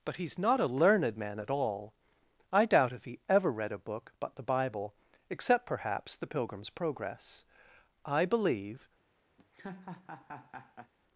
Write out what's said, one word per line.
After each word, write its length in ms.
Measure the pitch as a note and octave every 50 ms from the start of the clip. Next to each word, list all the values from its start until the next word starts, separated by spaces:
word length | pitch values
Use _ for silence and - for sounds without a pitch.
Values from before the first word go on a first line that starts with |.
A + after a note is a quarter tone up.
| _
But 140 | - C#3
he's 200 | - F3+ D3 -
not 220 | - F#3 A3 C4 C4
a 80 | F#3+
learned 520 | B2+ B2 C3+ D#3+ F#3+ G#3+ G3 D3+ A#2 G#2
man 220 | A2 G#2 G#2 G#2 G#2+
at 120 | G#2 -
all. 420 | C3+ C#3+ C3+ A2+ G2+ G2+ G#2 G#2+ _ _ _ _ _ _ _ _ _ _ _ _ -
I 120 | G3+ A#3
doubt 280 | A3+ G#3 D#3 C3 A#2+ B2+
if 120 | G#2+ -
he 140 | - B2 - _ -
ever 220 | F#3+ G3 F#3+ E3
read 220 | A#2 G#2+ G#2+ G#2+ G#2+
a 60 | F#2+
book 340 | _ A2+ G#2+ A#2 _ - _ _
but 160 | - B2+ _
the 80 | - A#2
Bible, 520 | - C3 C3 C3 C3 A2+ G#2 G2+ G#2 _ _ _ _ _ _ _ _
except 380 | F3+ - - - A#3+ A#3+ -
perhaps 500 | - C#3 A#2+ - A2 G#2 - _ - -
the 100 | - C#3
Pilgrim's 420 | - - D3 A#2+ - - G2 G#2 -
Progress. 760 | _ - F3+ D#3+ C#3 - A2 F#2+ - - - - - - - _ _ - - - - - _ _ _ _ _
I 200 | C#3+ C#3+ D3+ F3
believe 640 | F3+ A#3 A#3 G#3 F3 C3 G2+ G2 G#2 A2+ C3+ - _ _ _ _ _ _ _ _ _ _ _ _ _ _ - - G3 F3+ F#3 - F#3+ E3+ - _ - D#3+ - - _ D3 C3+ - _ - B2+ B2 _ _ - A#2 _ _ _ _ _ _